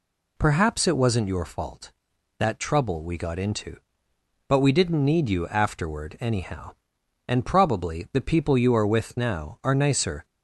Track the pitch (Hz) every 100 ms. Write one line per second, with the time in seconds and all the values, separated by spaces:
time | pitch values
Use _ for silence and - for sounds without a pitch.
0 | _ _ _ _ 156 147 220 - - 139
1 | 127 117 98 92 85 - 82 - - _
2 | _ _ _ _ 110 117 - 151 117 82
3 | 82 85 85 87 98 101 - 71 _ _
4 | _ _ _ _ _ 139 135 135 180 160
5 | 139 165 127 92 82 107 107 - 82 76
6 | 78 - 117 104 85 82 85 - _ _
7 | _ _ - 123 - 185 185 104 87 80
8 | 92 131 - 160 147 131 123 117 104 110
9 | - - 120 85 76 - 127 135 143 -
10 | - 73 - _